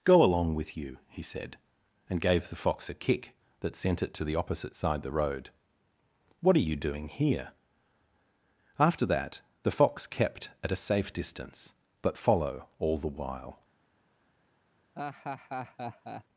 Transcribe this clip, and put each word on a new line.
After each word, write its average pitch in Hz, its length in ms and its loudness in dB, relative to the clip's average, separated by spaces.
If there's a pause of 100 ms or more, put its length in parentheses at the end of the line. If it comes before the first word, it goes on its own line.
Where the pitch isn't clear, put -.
"Go 180 200 10
along 85 320 4
with 78 200 -4
you!" 67 220 -8 (120)
he - 120 -12
said, - 360 -8 (520)
and 90 100 0
gave 90 300 2
the - 60 -10
fox - 340 -2
a - 40 -8
kick - 420 -2 (240)
that - 160 -4
sent 90 260 0
it - 140 -4
to - 80 -6
the 78 120 -2
opposite - 400 -4
side 76 280 -2
the 67 100 -6
road. 69 380 -2 (920)
"What 180 160 4
are 151 40 6
you 78 160 0
doing 73 320 -4
here?" 92 440 -2 (1300)
After 147 280 4
that 71 360 -2 (220)
the 110 80 2
fox - 340 4
kept - 440 -2 (140)
at - 80 -2
a 92 40 2
safe - 380 0
distance, - 600 -10 (260)
but - 160 -2
follow 78 520 0 (100)
all 80 180 0
the 78 120 -6
while. 65 500 -8 (2750)